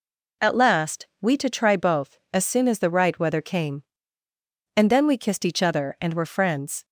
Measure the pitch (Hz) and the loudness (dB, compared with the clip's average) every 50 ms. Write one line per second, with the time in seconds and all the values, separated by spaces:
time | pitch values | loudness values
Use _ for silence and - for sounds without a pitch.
0 | _ _ _ _ _ _ _ _ 214 214 - 226 254 240 190 160 156 156 - _ | _ _ _ _ _ _ _ _ 0 0 2 4 4 4 4 2 0 -4 -8 _
1 | - _ _ _ - 226 277 277 - 247 - - 226 214 202 185 - 180 165 147 | -16 _ _ _ 0 0 0 2 0 -4 -2 0 2 2 2 2 2 0 0 0
2 | 135 _ _ _ _ _ - 190 185 - - 247 254 247 226 - - 170 170 180 | -2 _ _ _ _ _ -4 -2 -2 0 0 2 2 2 0 0 0 0 2 2
3 | 185 175 - - 170 160 160 156 - - - 180 160 147 139 143 _ _ _ _ | 2 2 0 0 -2 -2 -2 -4 -4 -4 -4 -4 -4 -4 -6 -10 _ _ _ _
4 | _ _ _ _ _ _ _ _ _ _ _ _ _ _ _ 214 214 208 233 269 | _ _ _ _ _ _ _ _ _ _ _ _ _ _ _ 2 4 4 4 4
5 | 294 302 277 226 - - 190 - - 175 156 - 190 170 160 147 139 139 - _ | 4 2 0 0 -2 -4 -4 -2 -4 -4 -2 0 0 0 0 -2 -4 -4 -8 _
6 | - 170 165 170 165 - - - 190 180 156 139 139 139 - - _ _ | -6 -4 -4 -4 -6 -4 -2 -2 0 0 -2 -4 -6 -8 -12 -14 _ _